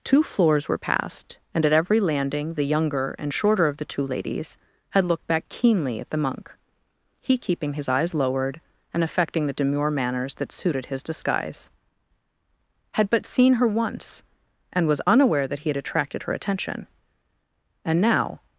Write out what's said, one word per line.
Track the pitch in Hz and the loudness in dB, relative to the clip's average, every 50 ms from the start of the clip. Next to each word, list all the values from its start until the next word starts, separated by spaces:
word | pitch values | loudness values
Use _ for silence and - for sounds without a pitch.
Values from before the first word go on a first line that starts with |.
| _ | _
Two | - - 294 311 | 4 4 4 4
floors | - - - 175 160 151 147 - | 2 2 2 4 4 4 2 0
were | - - - | -2 -4 -4
passed, | - - - - - - - - - - - _ _ _ _ | 0 -2 -2 -2 -2 -6 -12 -16 -18 -18 -20 _ _ _ _
and | 175 151 | 0 2
at | 147 151 | 4 2
every | 156 170 - 214 226 | 2 2 2 0 0
landing | 208 165 151 143 139 139 143 147 147 160 165 | 2 0 0 0 -2 -2 -2 -4 -4 -4 -2
the | 156 143 | -2 0
younger | 139 151 156 160 151 143 135 131 139 - - | 0 2 2 2 0 0 -2 -4 -4 -6 -6
and | - 143 | -6 -6
shorter | - - - 208 214 196 170 | -4 0 2 2 2 4 2
of | 151 143 | 0 0
the | - 147 | -4 -10
two | - - - 139 | -6 -4 -4 -2
ladies | 135 135 - - - - - - - - _ _ _ _ _ _ _ | -2 -2 -4 -4 -4 -4 -4 -6 -8 -12 _ _ _ _ _ _ _
had | - 196 180 | 0 0 2
looked | 175 165 - _ | 2 -2 -2 _
back | - 165 165 - _ | -2 -2 -2 -2 _
keenly | - - - 233 220 185 147 131 113 110 | -6 2 2 4 4 4 0 -2 -4 -4
at | - _ | -6 _
the | - | -2
monk. | 156 151 135 - - - - - _ _ _ _ _ _ _ _ _ _ _ _ _ | -2 -2 -2 -4 -6 -12 -18 -20 _ _ _ _ _ _ _ _ _ _ _ _ _
He, | _ - 262 | _ -2 -2
keeping | 247 - - 175 - 160 147 139 | 0 0 -2 -2 -2 -2 -4 -4
his | 151 139 - | -4 -2 0
eyes | 131 131 160 175 170 | 0 0 0 0 0
lowered, | 151 135 131 131 135 131 135 135 160 _ _ _ _ _ _ - | 0 0 0 0 -2 -2 -4 -6 -8 _ _ _ _ _ _ -2
and | 175 165 | -2 -2
affecting | 156 - - 170 - - 165 151 | 0 0 -2 -2 0 0 -2 -2
the | 143 135 | -2 -2
demure | - 139 139 143 143 147 151 | 0 0 0 2 0 0 0
manners | 151 139 127 123 127 127 127 135 - | 0 0 -2 -2 -2 -2 -4 -6 -6
that | - 139 - | -8 -8 -8
suited | - - - 180 143 135 123 | -8 -4 -2 -2 -2 -2 -4
his | - 135 135 - | -6 -8 -6 -6
disguise, | - 160 - - 139 131 - - - 160 - - _ _ _ _ _ _ _ _ _ _ _ _ _ _ _ _ _ _ _ _ _ _ _ _ _ - | -8 -8 -4 -2 -2 -2 -2 -2 -6 -10 -14 -18 _ _ _ _ _ _ _ _ _ _ _ _ _ _ _ _ _ _ _ _ _ _ _ _ _ 0
had | - 214 | 0 2
but | 202 233 220 214 | 2 2 0 0
seen | - - - 247 262 254 | 0 4 4 6 6 6
her | 226 254 | 4 2
once, | 226 208 220 233 202 - - - - - - _ _ _ _ _ _ _ _ _ _ - | 2 2 0 -2 -4 -6 -10 -12 -14 -16 -20 _ _ _ _ _ _ _ _ _ _ 0
and | 180 170 | 2 2
was | 151 151 143 | 4 2 2
unaware | - 175 214 262 285 233 160 143 139 | 4 4 6 6 6 4 4 0 0
that | 135 147 143 | -2 -4 -4
he | - 156 | -2 -2
had | 143 | -2
attracted | 139 - - - 160 143 - - - - | -2 -4 -2 -2 -2 -2 -2 -6 -6 -4
her | - | -4
attention. | - - - - 196 190 - - - - - _ _ _ _ _ _ _ _ _ _ _ _ _ _ _ _ _ _ _ _ | -4 -4 -2 -4 -2 -2 -4 -6 -6 -8 -10 _ _ _ _ _ _ _ _ _ _ _ _ _ _ _ _ _ _ _ _
And | 165 160 170 | 0 2 2
now | 196 233 196 135 - - - - _ _ _ | 4 4 2 2 0 -2 -6 -14 _ _ _